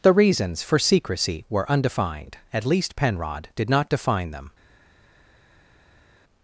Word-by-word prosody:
The 190 - +9
reasons 180 - +3
for 155 - +2
secrecy 95 - +1
were 100 +2 -2
undefined; 115 - -2
at 110 +1 -3
least, 175 +5 0
Penrod 95 - -3
did - - -3
not 140 +2 +3
define 100 - -1
them. 70 -2 -14
115 Hz, 120 wpm, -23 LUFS, 90-150 Hz, -, The